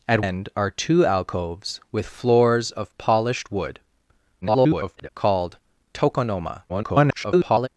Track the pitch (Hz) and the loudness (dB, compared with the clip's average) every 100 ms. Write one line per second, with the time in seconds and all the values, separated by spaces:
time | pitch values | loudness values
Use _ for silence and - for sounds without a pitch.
0 | - 113 101 92 95 - 101 - - 170 | 0 0 0 -4 -6 -4 -4 -4 0 2
1 | 165 95 92 92 85 87 - - _ 107 | 4 0 -2 -6 -6 -8 -12 -14 _ -8
2 | - - 123 120 120 117 113 - 104 - | -8 -4 2 4 4 2 -4 -8 -12 -6
3 | - 110 113 123 - 101 73 - _ _ | 0 2 2 -6 -6 -6 -6 -10 _ _
4 | _ _ _ _ 90 127 127 82 87 - | _ _ _ _ 0 4 4 2 -4 -10
5 | - - 107 95 87 - _ _ _ - | -16 -2 0 0 -2 -10 _ _ _ -2
6 | 147 - 117 95 80 - _ 92 107 107 | 0 0 -2 -4 -6 -10 _ -8 0 4
7 | 147 - 107 180 - 113 127 | 4 0 0 0 2 0 0